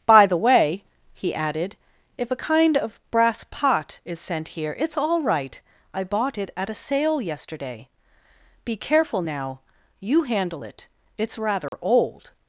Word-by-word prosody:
"By 220 -2 +12
the 185 -3 +1
way," 200 - +4 0.3
he 185 - -3
added, 155 +5 -3 0.4
"if 245 0 -4
a 255 - -3
kind 320 -1 +5
of 230 -6 -1
brass 230 -1 +3
pot 260 - 0
is 170 -1 -8
sent 165 -1 -6
here, 155 -1 -4
it's 315 +1 -2
all 320 +3 +2
right. 140 - -1 0.3
I 190 - -2
bought 210 +6 -1
it 195 - -4
at 190 +3 -3
a 215 - -8
sale 295 +2 +1
yesterday. 145 - -8 0.8
Be 230 -2 -4
careful 305 - +2
now 135 -5 -5 0.4
you 295 +11 +2
handle 190 - -2
it - - -14 0.3
it's 220 +1 -3
rather 200 -10 -2
old." - - +1
205 Hz, 160 wpm, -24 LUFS, 165-260 Hz, 0.8 s, By